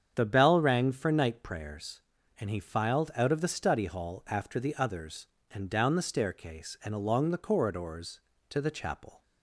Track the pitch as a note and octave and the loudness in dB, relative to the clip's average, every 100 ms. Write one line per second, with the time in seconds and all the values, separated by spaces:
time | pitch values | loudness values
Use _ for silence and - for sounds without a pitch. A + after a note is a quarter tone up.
0 | _ - A2 C3 C#3+ F3 D3+ B2 C3 C3 | _ -2 2 8 8 8 6 4 2 2
1 | D#3+ D#3 B2 - - E2+ D2+ D2+ - - | 0 2 2 -2 -10 -10 -10 -12 -14 -16
2 | _ _ _ - G2+ G#2 - A2+ A2 C3 | _ _ _ -10 -6 -6 -2 0 2 0
3 | D#3+ - B2+ D#3 E3+ - G3 C3 F#2 F#2 | -2 0 2 2 -2 -2 0 2 0 -4
4 | E2+ F#2 - G#2 - B2+ C3+ D3 C3 F2+ | -6 -8 -4 -6 -4 -4 -4 -2 -4 -4
5 | D#2+ - - _ _ G#2 F#2+ G#2+ B2 F3 | -10 -16 -20 _ _ -10 -4 0 2 2
6 | - - G2+ - E2+ D#2+ - - G#2+ G#2 | -2 -2 -2 -4 -14 -14 -14 -12 -8 -4
7 | G2+ A#2 D#3 F3 - G#3 A2 F2 E2+ D#2+ | 0 2 2 -2 0 2 2 -2 -8 -10
8 | E2+ - _ _ _ D3 C#3+ - E2 - | -12 -16 _ _ _ -4 -4 -4 -8 -8
9 | - - _ _ | -12 -20 _ _